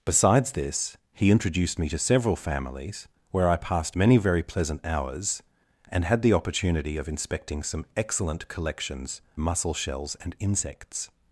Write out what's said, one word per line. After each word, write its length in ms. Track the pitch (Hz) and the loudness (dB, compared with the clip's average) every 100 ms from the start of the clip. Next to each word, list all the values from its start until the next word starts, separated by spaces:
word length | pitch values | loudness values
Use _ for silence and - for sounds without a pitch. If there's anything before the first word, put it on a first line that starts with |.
Besides 500 | - - - 123 127 | 2 4 6 6 2
this, 440 | - 71 - - - _ | -4 -6 -4 -8 -10 _
he 160 | - 98 | 2 4
introduced 480 | 107 98 85 87 - | 6 4 0 0 0
me 100 | 78 | -4
to 80 | 80 | -2
several 360 | - 127 120 | 2 2 2
families, 720 | 82 87 69 65 65 76 - - _ _ | -2 -2 -4 -6 -10 -12 -14 -18 _ _
where 180 | 95 87 | 2 4
I 100 | 85 | 2
passed 400 | - 90 80 92 | 0 -2 -2 2
many 200 | 104 123 | 6 6
very 260 | 98 87 | 6 2
pleasant 380 | - 95 78 76 85 | 0 -2 -2 -4 -2
hours, 560 | 78 67 69 101 - _ _ _ _ _ | -2 -4 -6 -6 -8 _ _ _ _ _
and 160 | 90 85 | -2 0
had 160 | 117 | 4
the 100 | 117 | 4
opportunity 640 | 92 - - 90 82 73 76 | 4 2 -2 0 0 0 -4
of 100 | 73 | -6
inspecting 560 | 76 - 78 - 76 | -6 -6 -8 -6 -8
some 220 | - 78 - - | -6 -8 -6 -6
excellent 500 | 110 - 87 80 - | -4 -4 -4 -4 -8
collections 720 | - 80 - - 67 65 - _ - | -6 -6 -6 -8 -8 -10 -14 _ -4
mussel 360 | 80 82 85 | -2 0 -2
shells 420 | 78 - 67 76 | -4 -6 -6 -8
and 220 | - 85 - | -10 -10 -4
insects. 720 | 98 101 76 - - - - _ _ | -2 -2 -4 -12 -14 -12 -12 _ _